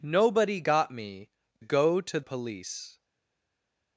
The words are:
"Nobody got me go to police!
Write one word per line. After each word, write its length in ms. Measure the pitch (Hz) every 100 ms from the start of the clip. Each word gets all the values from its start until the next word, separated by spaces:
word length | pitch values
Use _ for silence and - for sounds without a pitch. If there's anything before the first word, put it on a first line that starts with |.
"Nobody 600 | 147 170 226 214 208 196
got 340 | 151 151 -
me 380 | 123 104 95 104 _ _ _
go 440 | 110 143 156 180
to 180 | 185 160
police! 800 | 139 131 120 98 92 - - _ _ _ _ _ _ _ _ _ _